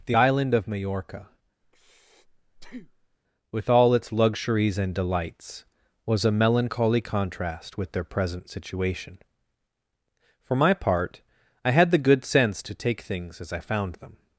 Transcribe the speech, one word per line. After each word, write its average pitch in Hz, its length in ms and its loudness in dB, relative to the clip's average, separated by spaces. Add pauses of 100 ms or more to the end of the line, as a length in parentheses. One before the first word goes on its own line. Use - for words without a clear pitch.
The 117 100 2
island 131 400 4
of 104 100 0
Majorca, 98 600 -6 (2250)
with 110 180 -4
all 123 240 8
its - 180 0
luxuries 107 640 2
and 95 160 -2
delights, 90 720 -4 (400)
was 107 200 0
a 110 80 4
melancholy 117 680 2
contrast 92 760 -6
with 98 140 -6
their 92 100 -2
present 90 480 -6
situation. 92 680 -6 (1200)
For - 160 -4
my 160 180 4
part, - 480 -2 (420)
I 127 60 2
had 170 220 4
the 156 120 0
good 135 200 4
sense 117 400 0
to - 100 -12
take - 280 -4
things 87 380 -8
as 87 120 -12
I 85 80 -8
found 98 360 -4
them. - 200 -20 (240)